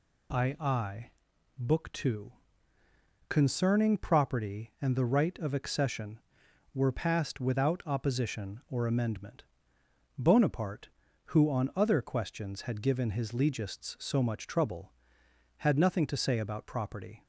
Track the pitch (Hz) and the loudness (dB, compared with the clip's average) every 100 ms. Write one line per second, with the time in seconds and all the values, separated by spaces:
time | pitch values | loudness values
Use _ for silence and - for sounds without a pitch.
0 | _ _ _ 127 127 - 147 127 101 104 | _ _ _ 0 0 0 -2 0 -2 -8
1 | 120 _ _ _ _ - 120 160 - - | -12 _ _ _ _ -8 0 0 0 -2
2 | 131 107 107 - _ _ _ _ _ _ | -2 -2 -8 -18 _ _ _ _ _ _
3 | _ _ _ 156 139 - 185 208 220 214 | _ _ _ 2 2 4 2 4 4 0
4 | - 156 135 123 107 101 113 _ 139 127 | 4 2 4 -2 -4 -6 -10 _ 0 2
5 | 123 135 165 - 156 135 - - 135 - | 2 2 2 -2 -4 -4 -4 -2 -2 -2
6 | 104 110 _ _ _ _ _ 131 135 123 | -10 -12 _ _ _ _ _ 0 0 2
7 | 170 165 151 - 127 127 139 180 165 139 | 0 0 -2 -4 -2 2 2 0 -4 -2
8 | 143 127 117 - 98 107 _ 123 117 120 | 0 0 -2 -4 -8 -10 _ -2 0 2
9 | 117 101 101 - _ _ _ _ _ _ | 0 -2 -8 -16 _ _ _ _ _ _
10 | _ - 131 226 170 - 104 104 - _ | _ 0 6 6 6 0 -8 -8 -16 _
11 | _ _ - 160 151 131 127 190 208 160 | _ _ 2 4 4 2 0 0 2 2
12 | - 123 101 - 101 98 - 107 120 127 | 0 -4 -4 -8 -8 -6 -6 -2 0 0
13 | 120 101 110 117 147 135 101 - - - | 0 -2 -4 0 0 0 -8 -8 -12 -10
14 | - 139 120 107 - - 131 85 98 _ | -2 0 0 -2 -4 0 0 -4 -12 _
15 | _ _ _ _ _ _ 151 143 180 180 | _ _ _ _ _ _ 0 2 2 2
16 | 147 135 - 120 107 107 - 123 104 107 | -2 0 0 0 -2 -6 -6 -6 -6 -8
17 | 95 107 | -12 -16